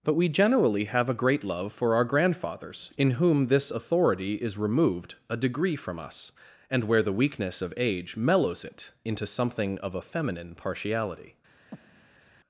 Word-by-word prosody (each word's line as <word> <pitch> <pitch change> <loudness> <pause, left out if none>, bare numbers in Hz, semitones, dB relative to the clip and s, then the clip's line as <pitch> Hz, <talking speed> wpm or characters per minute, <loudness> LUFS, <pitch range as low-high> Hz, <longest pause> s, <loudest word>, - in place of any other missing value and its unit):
But 155 - +2
we 175 +2 +3
generally 155 - +4
have 120 +3 +1
a 125 - -2
great 130 +1 +2
love 95 +1 -4
for 115 -1 +1
our 120 - +5
grandfathers, 165 +8 -1
in 135 -2 +4
whom 145 -1 +3
this 140 +2 +3
authority 110 - +1
is 110 -3 -5
removed 105 - +1
a 120 - -2
degree 135 +8 0
from 90 - -8
us, 70 -4 -10 0.4
and 125 -4 +1
where 110 0 +4
the 105 - -1
weakness 100 -5 -1
of 90 -2 -5
age 100 -8 -2
mellows 120 - +2
it - - -13
into 110 -2 -4
something 115 -6 -1
of 95 -1 -7
a 90 - -4
feminine 85 - -6
partiality. 110 +4 -5
115 Hz, 165 wpm, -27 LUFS, 100-140 Hz, 0.4 s, our